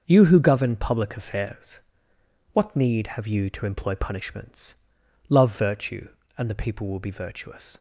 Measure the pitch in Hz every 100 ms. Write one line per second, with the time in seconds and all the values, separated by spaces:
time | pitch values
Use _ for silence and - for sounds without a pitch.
0 | - 190 180 180 147 135 127 113 - 117
1 | 104 - - 101 101 - - - _ _
2 | _ _ _ _ _ 220 208 143 127 113
3 | 107 - 107 104 98 - 104 98 98 98
4 | - 95 - 101 - - - - _ _
5 | _ _ _ 139 127 101 101 104 - 98
6 | - _ _ - 117 104 117 104 101 95
7 | 101 92 90 - - - - -